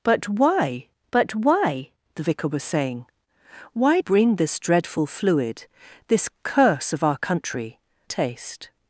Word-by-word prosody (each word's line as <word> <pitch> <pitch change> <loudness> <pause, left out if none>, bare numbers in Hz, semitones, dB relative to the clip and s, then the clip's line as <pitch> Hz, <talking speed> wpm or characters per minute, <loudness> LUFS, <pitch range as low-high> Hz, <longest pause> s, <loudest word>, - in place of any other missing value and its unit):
'But 230 -3 +2
why 205 - +1 0.2
but 245 -3 +2
why,' 215 - +1 0.2
the - - -7
Vicar 155 0 -2
was 145 -1 -4
saying, 130 -7 -3 0.7
'why 280 +9 +3
bring 220 - +3
this 160 -3 -1
dreadful 170 -3 0
fluid, 145 - -1 0.4
this 225 -3 +2
curse 240 - +3
of 160 - -4
our 145 -3 +2
country, 130 -10 -5 0.2
taste? 120 - -6
170 Hz, 130 wpm, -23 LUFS, 140-230 Hz, 0.7 s, why